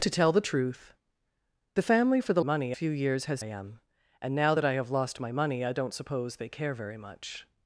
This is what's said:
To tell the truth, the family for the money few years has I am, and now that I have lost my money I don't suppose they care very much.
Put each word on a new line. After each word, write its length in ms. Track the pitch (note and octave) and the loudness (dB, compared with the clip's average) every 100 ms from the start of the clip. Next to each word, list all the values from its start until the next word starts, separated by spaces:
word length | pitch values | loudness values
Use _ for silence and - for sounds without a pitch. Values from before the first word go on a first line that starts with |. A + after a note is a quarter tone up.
To 80 | - | 0
tell 220 | - E3 | 4 4
the 100 | F3+ | 4
truth, 540 | - C#3 B2+ B2+ - _ _ _ _ _ _ _ _ | 2 0 0 -4 -18 _ _ _ _ _ _ _ _
the 80 | - | -2
family 380 | F3+ A#3 B3 C4 | 4 6 6 4
for 120 | B3 | 4
the 80 | F3 | 2
money 340 | D3 D3+ B2+ B2 | 4 0 -2 -2
few 160 | D#3+ | -2
years 320 | D3 C#3 C3 | 0 0 0
has 200 | D3+ C3+ | -2 -4
I 80 | A2 | -6
am, 340 | G#2 G2 A2+ _ _ _ _ | -8 -10 -16 _ _ _ _
and 140 | B2+ | -4
now 200 | C#3 D3+ | 2 4
that 120 | D#3 | 4
I 80 | D3 | 2
have 180 | C3 A#2+ | 0 0
lost 300 | C3+ C3 - | -2 -2 -6
my 100 | A#2+ | -6
money 340 | B2+ D3+ B2+ | -2 -2 -2
I 80 | B2 | -2
don't 220 | B2+ B2+ | -2 -4
suppose 440 | - - C#3 B2 - | -6 -6 -4 -4 -8
they 100 | A2+ | -12
care 260 | - D3 | -6 -6
very 240 | A#2+ G#2 A2 | -6 -8 -10
much. 480 | G2+ - - - - _ | -14 -14 -14 -14 -18 _